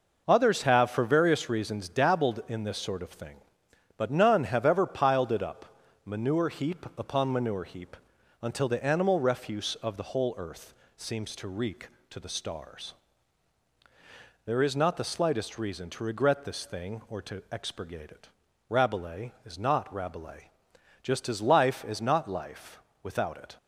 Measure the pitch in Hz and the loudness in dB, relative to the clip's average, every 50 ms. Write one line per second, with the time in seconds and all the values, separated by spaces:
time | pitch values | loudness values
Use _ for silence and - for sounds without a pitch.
0 | _ _ _ _ _ - 180 226 254 233 185 - - 143 123 123 123 117 - - | _ _ _ _ _ 4 6 6 6 4 4 4 4 6 8 8 6 4 2 0
1 | 123 107 139 151 170 170 156 - - - 117 110 104 - 110 104 95 90 - 131 | 2 4 6 6 6 6 4 2 2 -2 -2 -2 0 -2 -4 -6 -6 -4 2 4
2 | 135 165 185 175 151 123 110 117 - - 117 110 107 104 98 - - - 98 90 | 4 4 4 4 2 0 0 -2 -6 -6 -6 -4 -4 -4 -4 -4 -4 -4 -4 -4
3 | 90 - - - 85 76 71 - _ _ _ _ _ _ _ _ _ _ _ _ | -6 -10 -12 -14 -14 -14 -14 -20 _ _ _ _ _ _ _ _ _ _ _ _
4 | 110 107 135 165 202 233 226 185 131 92 127 120 107 143 175 185 185 - - - | -4 0 4 4 6 6 6 4 2 2 0 4 4 4 4 4 2 0 0 2
5 | 143 135 135 131 127 117 117 101 95 80 71 - - - - _ _ _ _ _ | 4 4 6 4 2 2 0 -2 -2 -4 -8 -12 -18 -20 -20 _ _ _ _ _
6 | _ 98 101 107 113 131 151 165 170 151 - - 139 151 180 - - 127 - - | _ -8 -6 -2 0 2 2 2 0 0 -2 -2 -4 -4 -4 -6 -12 -14 -10 -10
7 | 110 - - 135 135 135 127 127 123 117 104 95 85 - - 90 87 - - - | -10 -2 0 0 2 2 0 0 0 0 -2 -4 -6 -8 -10 -14 -14 -14 -16 -20
8 | _ _ _ _ _ _ _ _ - 117 - - 139 120 120 113 - 139 151 170 | _ _ _ _ _ _ _ _ -8 -6 -2 -2 0 0 0 0 2 0 2 2
9 | 185 196 190 170 127 127 123 - - - 107 104 - - - - - 113 104 98 | 4 2 2 4 2 2 0 0 -6 -8 -8 -6 -6 -6 -8 -4 -6 -6 -6 -6
10 | 98 - - 131 131 123 - - 90 78 - - - - - _ - _ _ - | -10 -4 -2 0 0 0 -2 -6 -10 -10 -10 -16 -18 -20 -20 _ -20 _ _ -14
11 | - - 117 110 107 - - - - 98 92 101 123 110 85 - - - _ _ | -10 -8 -6 -6 -6 -8 -10 -10 -10 -8 -4 -4 -4 -4 -4 -8 -18 -20 _ _
12 | _ _ - 98 85 90 - - - 101 85 78 65 64 - - - - - _ | _ _ -18 -16 -12 -10 -10 -8 -8 -8 -10 -10 -12 -14 -16 -16 -16 -16 -18 _
13 | _ _ _ _ _ _ _ _ _ _ _ _ _ _ _ _ _ _ _ _ | _ _ _ _ _ _ _ _ _ _ _ _ _ _ _ _ _ _ _ _
14 | - - - - - - _ _ _ - 113 127 139 143 127 139 151 175 180 - | -20 -20 -20 -20 -20 -20 _ _ _ -2 2 2 2 2 2 2 2 2 2 -2
15 | 123 - - - 170 165 143 110 101 - - - 113 101 90 82 90 85 - - | -6 -6 -2 0 0 2 2 0 -4 -6 -6 -6 -6 -6 -6 -8 -10 -12 -8 -6
16 | 117 113 110 110 127 143 143 143 143 - - - - - - 90 87 95 110 110 | -6 -6 -2 2 4 4 4 2 -2 -10 -10 -10 -10 -8 -8 -8 -8 -8 -10 -10
17 | - - 110 101 - - 104 92 - _ - 110 - - - - 98 82 87 80 | -10 -10 -10 -10 -10 -10 -12 -12 -10 _ -10 -8 -8 -10 -8 -8 -10 -10 -10 -12
18 | 76 - - - - - _ _ _ _ _ _ _ _ 107 127 131 117 104 95 | -14 -16 -18 -20 -20 -20 _ _ _ _ _ _ _ _ 4 4 4 4 2 -4
19 | 85 85 82 92 117 127 - _ _ 107 85 90 107 131 151 131 98 - 95 98 | -6 -8 -10 -10 -10 -12 -14 _ _ -16 -10 -2 0 2 2 2 0 -4 -8 -6
20 | 90 90 82 85 80 76 73 76 - _ _ _ _ _ _ _ _ _ _ _ | -6 -6 -8 -10 -14 -14 -16 -18 -20 _ _ _ _ _ _ _ _ _ _ _
21 | _ - 127 - - - 117 95 107 123 160 156 131 131 - - - 110 107 - | _ -2 -2 -2 -2 -6 -6 -2 4 6 6 8 6 4 2 -2 -8 -8 -6 -4
22 | 113 123 147 165 151 104 92 85 76 - - - - - - - _ _ _ _ | 0 0 0 0 0 -4 -6 -6 -6 -10 -14 -16 -18 -20 -20 -20 _ _ _ _
23 | - 95 - 120 107 85 76 67 - - - - _ | -12 -4 -2 -2 -2 -2 -4 -10 -16 -18 -20 -20 _